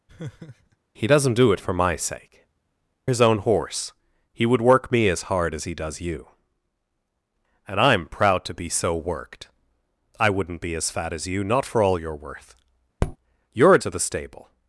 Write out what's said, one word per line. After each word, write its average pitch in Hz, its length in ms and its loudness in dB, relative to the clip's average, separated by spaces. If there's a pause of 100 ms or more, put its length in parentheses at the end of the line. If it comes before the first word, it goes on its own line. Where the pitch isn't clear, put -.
(960)
"He 113 100 -4
doesn't 135 280 4
do 120 180 4
it - 80 0
for - 140 -6
my 90 220 0
sake. - 500 -12 (600)
His 120 120 -2
own 113 200 4
horse, 92 520 -2 (400)
he 117 140 -2
would 117 160 2
work 127 280 4
me 117 200 4
as 82 140 -2
hard 85 300 -2
as 78 120 -8
he 87 80 -8
does 78 260 -10
you." 85 300 -8 (1400)
"And 98 100 -4
I'm 107 280 2
proud 95 400 0
to 90 80 -12
be 85 160 -10
so 87 260 -2
worked. 78 540 -10 (680)
I 110 120 2
wouldn't 90 320 -4
be 85 140 -6
as - 160 -4
fat 85 200 -6
as 80 160 -8
you 95 160 -4
not 117 220 0
for 110 180 0
all 92 160 2
you're 80 160 -8
worth. 73 400 -18 (960)
You're 165 220 6
a 131 60 4
to 107 120 -2
the 90 160 -4
stable. - 440 -10 (180)